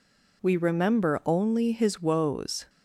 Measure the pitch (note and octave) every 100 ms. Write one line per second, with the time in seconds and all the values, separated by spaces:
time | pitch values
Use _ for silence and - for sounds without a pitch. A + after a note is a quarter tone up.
0 | _ _ _ _ F#3 F3+ E3+ E3+ F#3 A#3
1 | F3 D3 - E3+ G#3+ A3+ A#3 A3+ A3 F#3
2 | D#3+ D#3+ D3+ A#1 - - - _